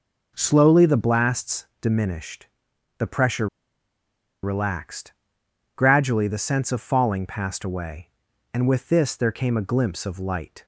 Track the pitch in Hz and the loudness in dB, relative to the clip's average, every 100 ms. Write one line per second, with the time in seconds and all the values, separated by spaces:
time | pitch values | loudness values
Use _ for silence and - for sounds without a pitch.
0 | _ _ _ - - 147 151 170 170 135 | _ _ _ -8 2 6 8 8 6 4
1 | 117 117 120 127 - - - _ 117 110 | 2 2 0 -2 -8 -12 -12 _ -2 0
2 | 101 85 - - - _ _ _ _ _ | 0 -4 -10 -18 -20 _ _ _ _ _
3 | 117 - 127 - 104 _ _ _ _ _ | -6 0 -2 0 -4 _ _ _ _ _
4 | _ _ _ _ 98 98 101 87 - - | _ _ _ _ -4 -2 -2 -4 -10 -18
5 | - _ _ _ _ _ _ - 131 143 | -18 _ _ _ _ _ _ 0 4 4
6 | 131 110 104 101 - 139 127 120 - 131 | 2 0 0 -4 -4 -4 -2 -6 -2 0
7 | 123 95 92 - 98 - 95 90 82 78 | 0 -2 -6 -6 -8 -6 -6 -6 -6 -10
8 | - _ _ _ _ 120 123 131 _ 170 | -16 _ _ _ _ -2 0 0 _ 0
9 | 143 - 117 - 127 113 98 123 113 87 | 0 0 -2 0 -2 -2 0 0 0 -2
10 | 101 90 95 90 76 - | -8 -6 -6 -6 -8 -18